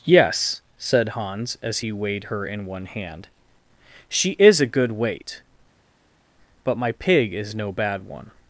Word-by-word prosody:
"Yes," - - +5 0.2
said 115 -2 +2
Hans, 115 +3 -6
as 115 +1 -3
he 110 - -4
weighed 100 -1 -5
her 105 -2 -6
in 100 0 -8
one 95 0 -10
hand, 90 -5 -11 0.8
"she 185 +1 +1
is 205 -4 +10
a 130 -5 +1
good 125 -4 +1
weight, 110 +1 -5 1.2
but 125 -2 0
my 120 0 -2
pig 120 - +2
is 105 +2 -7
no 105 -2 -5
bad 100 0 -3
one." - - -16
110 Hz, 155 wpm, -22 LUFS, 100-120 Hz, 1.2 s, is